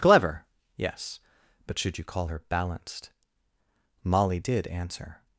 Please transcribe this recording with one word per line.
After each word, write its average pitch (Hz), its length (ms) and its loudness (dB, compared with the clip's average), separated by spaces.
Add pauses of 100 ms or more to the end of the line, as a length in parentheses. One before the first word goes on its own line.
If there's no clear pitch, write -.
"Clever, 104 440 6 (320)
yes. - 420 -6 (480)
But - 100 -6
should - 220 -4
you 85 60 -8
call 87 240 -4
her 80 220 -8
balanced?" - 640 -4 (960)
Molly 92 340 2
did 110 300 -2
answer. 87 540 -10 (180)